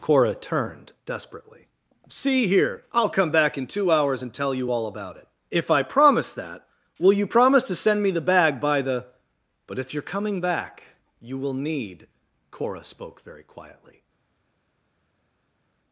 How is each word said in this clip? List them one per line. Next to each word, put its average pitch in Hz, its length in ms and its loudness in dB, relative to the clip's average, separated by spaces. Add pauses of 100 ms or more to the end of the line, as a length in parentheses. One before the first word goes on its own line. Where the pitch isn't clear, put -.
Cora 123 340 2
turned 107 580 -8 (120)
desperately. - 600 -14 (400)
"See 262 400 -2
here. 151 460 2
I'll 233 160 2
come 180 220 0
back 151 260 2
in 131 100 -6
two 196 240 0
hours 139 320 2
and 123 120 -10
tell 139 220 -4
you 127 160 -4
all 117 180 -2
about 98 300 -10
it. - 100 -20 (220)
If 170 220 -2
I 143 100 4
promise 247 520 4
that, 87 340 -12 (320)
will 185 140 6
you 202 120 2
promise 254 380 4
to 180 120 -4
send 208 280 2
me 196 80 2
the 170 100 -2
bag 160 400 4
by 147 200 2
the" 127 260 -4 (580)
"But 101 140 -8
if 131 140 -10
you're 147 100 -6
coming 202 380 -4
back 160 540 -6 (240)
you 120 180 -10
will 135 160 -4
need" 131 540 -6 (440)
Cora 98 320 -8
spoke - 380 -16
very 78 220 -20
quietly. - 600 -20 (1900)